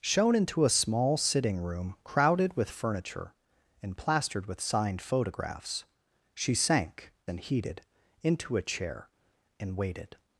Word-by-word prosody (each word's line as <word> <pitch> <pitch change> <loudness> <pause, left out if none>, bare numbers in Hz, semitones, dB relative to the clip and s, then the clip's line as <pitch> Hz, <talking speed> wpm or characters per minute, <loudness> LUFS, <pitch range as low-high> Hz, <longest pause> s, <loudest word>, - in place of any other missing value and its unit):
Shown 225 +5 +5
into 170 -7 +3
a - - +5
small 120 +6 +4
sitting 115 -10 +2
room, 90 +2 -6
crowded 175 +5 +3
with 115 -3 0
furniture 100 -5 -6 0.5
and 95 -2 -8
plastered 140 -9 -1
with 95 -2 -9
signed 100 0 -1
photographs, 130 -2 -3 0.5
she - - 0
sank, - - +2 0.2
and 90 0 -6
heated, 120 +3 -4 0.4
into 165 0 0
a - - -1
chair, - - -5 0.5
and 95 -2 -7
waited. 95 -2 -6
115 Hz, 135 wpm, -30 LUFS, 95-155 Hz, 0.5 s, Shown